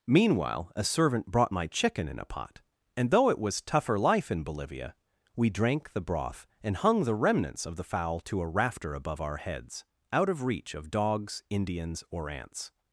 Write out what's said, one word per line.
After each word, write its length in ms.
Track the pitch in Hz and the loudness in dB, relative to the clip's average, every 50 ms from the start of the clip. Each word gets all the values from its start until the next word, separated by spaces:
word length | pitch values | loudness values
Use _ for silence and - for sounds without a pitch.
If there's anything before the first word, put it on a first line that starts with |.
| _ | _
Meanwhile 640 | - 123 175 226 220 156 92 73 62 53 64 90 - _ | 6 6 8 8 6 4 2 2 -2 -2 -4 -6 -6 _
a 80 | - 104 | -2 -2
servant 440 | - - 160 165 151 123 113 - | 0 2 2 2 4 2 0 -2
brought 260 | - 90 120 120 - | 2 4 4 4 4
my 160 | 95 90 85 | 2 -4 -4
chicken 400 | 80 - - - 233 _ - 85 | -4 -2 0 0 0 _ 0 -4
in 120 | 71 65 55 | -4 -6 -8
a 60 | 50 | -10
pot, 360 | _ - - 53 - _ - _ _ _ _ _ _ _ | _ -8 -10 -10 -12 _ -20 _ _ _ _ _ _ _
and 140 | 123 123 120 | 0 2 6
though 180 | 160 226 269 247 | 6 6 6 6
it 100 | - - | 4 2
was 220 | 107 101 - - | 0 -2 -2 -4
tougher 380 | _ - - 151 - - 110 98 | _ 0 0 0 2 2 0 2
life 320 | 110 156 220 214 - - | 4 4 2 2 0 -2
in 140 | 107 82 76 | -4 -4 -4
Bolivia, 500 | 78 76 73 71 71 69 64 62 62 - _ _ _ _ _ _ _ _ | -4 -6 -6 -8 -8 -8 -10 -10 -10 -12 _ _ _ _ _ _ _ _
we 140 | 120 117 113 | 2 2 2
drank 440 | 92 98 110 120 139 156 - - | 2 2 2 2 2 0 -4 -4
the 80 | _ 104 | _ -6
broth 460 | 87 - 87 78 65 62 - - - _ _ _ | -2 -2 -2 -2 -2 -4 -6 -10 -18 _ _ _
and 140 | - 107 98 | -4 -2 -2
hung 280 | - - 208 - 220 160 | 2 4 4 4 4 2
the 100 | 117 110 | 2 2
remnants 500 | 107 131 196 233 165 95 69 62 - - | 2 2 2 2 2 0 -2 -4 -8 -8
of 120 | - 82 | -8 -8
the 80 | 80 - | -8 -8
fowl 340 | - - 90 85 82 82 85 | -4 -4 -2 -2 -2 -4 -4
to 200 | - - 110 95 | -4 -4 -4 -2
a 60 | 85 | -2
rafter 480 | 82 80 101 117 123 - - - 80 71 | 0 0 0 0 0 -2 -6 -8 -8 -8
above 260 | 71 69 80 78 76 | -6 -6 -6 -6 -4
our 160 | 80 73 76 | -4 -6 -6
heads, 480 | 76 - 92 80 64 58 60 - - - _ _ _ _ _ | -6 -6 -8 -8 -8 -10 -12 -16 -16 -16 _ _ _ _ _
out 180 | - 147 196 196 | -2 0 0 0
of 140 | 185 147 | -2 -2
reach 320 | 127 127 110 78 _ - - | -2 -2 -2 -4 _ -10 -12
of 160 | 78 78 80 | -10 -10 -4
dogs, 520 | - 107 104 107 107 107 104 104 - - _ _ | -2 0 2 2 0 -2 -4 -8 -12 -14 _ _
Indians, 520 | 104 101 98 87 90 85 82 82 82 - - _ | -2 -2 0 0 -2 -4 -4 -4 -6 -8 -10 _
or 180 | - 87 76 73 | -8 -6 -6 -6
ants. 420 | 73 65 57 - - - - - _ _ _ _ | -8 -10 -12 -12 -12 -12 -14 -14 _ _ _ _